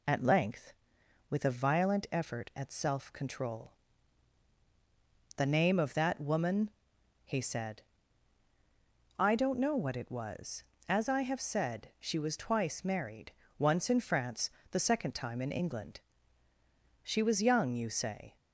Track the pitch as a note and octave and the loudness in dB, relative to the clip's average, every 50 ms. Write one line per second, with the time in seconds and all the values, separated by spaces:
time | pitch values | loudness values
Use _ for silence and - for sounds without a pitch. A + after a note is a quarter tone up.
0 | _ - C#3+ - C3 A#2+ F3+ F#3 A2+ G#2 - - - - - _ _ _ _ _ | _ 0 0 2 4 4 4 4 4 0 -6 -10 -16 -20 -20 _ _ _ _ _
1 | _ _ _ _ _ _ D3 C#3+ - C#3 B2 B2 C3 C3+ D3+ E3+ F#3 F#3+ G3+ G#3 | _ _ _ _ _ _ -4 0 0 0 0 2 2 2 4 4 4 4 2 0
2 | - - - E3+ D#3+ - B2 A#2+ A#2+ - _ C#3 C#3 - - - - D3+ C#3 C3+ | -2 -2 -4 -4 -2 -2 -6 -8 -8 -10 _ -10 -8 -4 -4 -2 0 0 0 -2
3 | - - - - C#3+ B2+ - - C3 A#2+ A2+ A2+ A#2+ - _ _ _ _ _ _ | -4 -10 -8 -8 -6 -6 -4 -4 -4 -4 -4 -8 -12 -18 _ _ _ _ _ _
4 | _ _ _ _ _ _ _ _ _ _ _ _ _ _ _ _ _ _ _ _ | _ _ _ _ _ _ _ _ _ _ _ _ _ _ _ _ _ _ _ _
5 | _ _ _ _ _ _ - - C#3+ C3+ D3+ D#3 E3 F3+ G3 F3+ D#3 C3 - D3+ | _ _ _ _ _ _ -2 0 0 2 4 4 4 4 4 4 2 0 0 0
6 | D#3 E3+ - - D3+ C#3 D#3 D#3+ E3 F3 F#3+ G#3 G#3+ G#3 _ _ _ _ _ _ | 0 0 0 -2 -2 0 0 2 2 2 2 0 0 -2 _ _ _ _ _ _
7 | _ _ _ _ _ - C#3 C3+ A#2+ - - A#2+ A2+ A2 G#2+ - - _ _ _ | _ _ _ _ _ -4 -4 -2 -2 -2 -2 -2 -4 -6 -8 -12 -18 _ _ _
8 | _ _ _ _ _ _ _ _ _ _ _ _ _ _ _ _ _ _ _ _ | _ _ _ _ _ _ _ _ _ _ _ _ _ _ _ _ _ _ _ _
9 | _ _ _ - F#3 G3+ A3 A3+ C4 C4+ C4+ B3+ C4 D4 D4+ B3+ D#3+ C3+ A#2+ B2 | _ _ _ 2 2 2 4 4 2 0 2 0 0 2 2 0 0 0 -2 -4
10 | A2 - B2 A#2+ A2+ G#2+ F#2+ - - - - - - _ _ _ - - F#3 G#3 | -6 -6 -6 -6 -6 -6 -8 -8 -8 -10 -10 -10 -12 _ _ _ -4 0 0 0
11 | A3 C#4 C4 C4+ C4+ B3 C4+ B3+ - - - G#3+ E3 B2 A#2 G#2+ - - _ _ | 2 2 0 0 0 -2 -2 -2 -4 -2 0 0 -2 -2 -4 -8 -10 -16 _ _
12 | - - - D#3+ D3 D#3 D#3 - - - A3+ A3 F#3+ D3+ - - - F#3 F#3+ F#3 | -8 -4 -2 -2 -2 -2 -4 -6 -2 -2 0 0 0 -2 -4 -4 -2 -2 -2 -2
13 | C#3 G#2+ A2 A2 E2+ - - _ _ _ _ - C#3 D3+ D#3 F3 - - B3 B3 | -4 -6 -10 -14 -16 -18 -20 _ _ _ _ 2 2 4 4 4 2 2 2 2
14 | - - - C#3+ B2 B2 A2+ - - - - - _ - - F#3 - - A#3+ - | 2 2 0 0 0 -2 -4 -4 -6 -6 -6 -18 _ -2 0 2 4 4 2 2
15 | - D3 - - - A#2+ A#2 B2 B2+ C#3+ - - F3+ E3 B2+ A2 G2 D2 - - | 0 -6 -4 -4 -6 -4 -4 -2 -2 -2 0 0 0 0 -2 -4 -8 -10 -14 -18
16 | _ _ _ _ _ _ _ _ _ _ _ _ _ _ _ _ _ _ _ _ | _ _ _ _ _ _ _ _ _ _ _ _ _ _ _ _ _ _ _ _
17 | _ - - A3 A3 A3+ A3 F#3 G#3 B3 B3 A#3 E3 B2 A#2+ A#2+ A#2 A2+ - - | _ -2 0 2 4 4 4 4 4 6 6 6 4 2 0 -2 -2 -2 -2 -2
18 | - A2 G#2 - - - _ _ _ _ | -2 -2 -6 -8 -14 -18 _ _ _ _